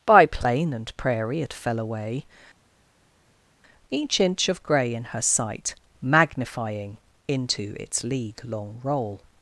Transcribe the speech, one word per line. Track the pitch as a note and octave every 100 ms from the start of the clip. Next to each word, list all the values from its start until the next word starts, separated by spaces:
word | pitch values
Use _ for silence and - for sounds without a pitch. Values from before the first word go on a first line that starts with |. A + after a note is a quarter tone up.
By | - G#3
plain | D#3 - B2 B2 E3
and | A#2 A2+ -
prairie | C3 A2+ A2 D#3+
it | D3
fell | - A#2+ A2+
away, | A2 A2 G#2+ B2+ - - - _ _ _ _ _ _ _ _ _ _ _ _ _ _
each | C4+ D4+ -
inch | F#3 F#3 -
of | F3+
gray | - D3 B2
in | A#2
her | A#2 A#2
sight | - - A2 A2 - - _ _
magnifying | B2+ D3+ E3 - B2 - A2 G#2 G2+ A2 _ _ -
into | C3+ B2+ - G#2 -
its | - -
league | A#2+ C3 A2+ G#2+
long | B2 A2 G#2 A2+
roll. | C3 C#3+ A2 G2 - _